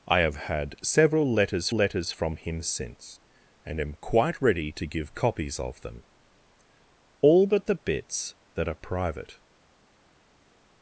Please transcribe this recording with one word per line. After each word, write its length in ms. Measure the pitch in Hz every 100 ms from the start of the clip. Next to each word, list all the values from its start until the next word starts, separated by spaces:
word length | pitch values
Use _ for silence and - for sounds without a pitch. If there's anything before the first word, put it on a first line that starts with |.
| -
I 120 | 90
have 160 | 80
had 400 | 73 - 78 73 -
several 480 | - - 156 156 143
letters 380 | 107 98 92 -
letters 380 | 110 101 95 85
from 260 | - 82 80
him 260 | 85 82
since, 580 | 82 - 62 - - - _ _ _ _
and 160 | - 78
am 140 | 73 73
quite 400 | - 113 143 -
ready 300 | 123 85 76
to 140 | - 85
give 280 | 82 78
copies 440 | - 120 - 73 67
of 220 | 64 -
them; 220 | 57 58 _ _ _ _ _ _ _ _ _ _ _ _
all 260 | 143 175 196
but 200 | 202 -
the 80 |
bits 600 | 185 - 73 - - - - _
that 140 | - 82
are 60 |
private. 640 | 78 - 92 90 73 - - _ _ _ _ _ _ _ _ _ _ _ _ _ _